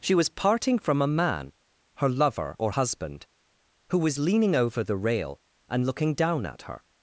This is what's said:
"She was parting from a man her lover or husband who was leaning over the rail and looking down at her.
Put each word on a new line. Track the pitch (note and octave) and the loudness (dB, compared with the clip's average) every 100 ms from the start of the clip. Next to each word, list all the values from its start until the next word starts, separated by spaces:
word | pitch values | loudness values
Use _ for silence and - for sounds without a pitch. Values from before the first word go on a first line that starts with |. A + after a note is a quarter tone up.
"She | - | 4
was | F#3 D#3 | 2 2
parting | - G3 A3+ - B3 | 0 0 2 2 0
from | - C#3+ | 2 0
a | C#3+ | 2
man | D3+ F3 D#2+ C2+ _ _ _ _ - | 0 0 -2 -8 _ _ _ _ -2
her | C#3 | 0
lover | B2+ D3 G2+ D2 D#2 | 2 2 0 -6 -2
or | G#2+ | -2
husband | A#2 B2+ - D#2 C#2+ - _ _ _ _ _ _ | 0 -2 -4 -8 -10 -18 _ _ _ _ _ _
who | F3+ | 0
was | D#3+ C#3 | 0 0
leaning | D3+ A3 G#3+ | 0 2 4
over | D3 A#2+ A#2+ | 2 2 -2
the | G#2 G2 | -2 -2
rail | G#2+ A2+ D2 C#2+ _ _ _ | 0 0 -4 -10 _ _ _
and | B2+ | -2
looking | B2 C3 D#3 | -2 0 -2
down | D3 E3 D#3+ F2 | 0 0 0 -4
at | - | -10
her. | - - _ _ | -14 -14 _ _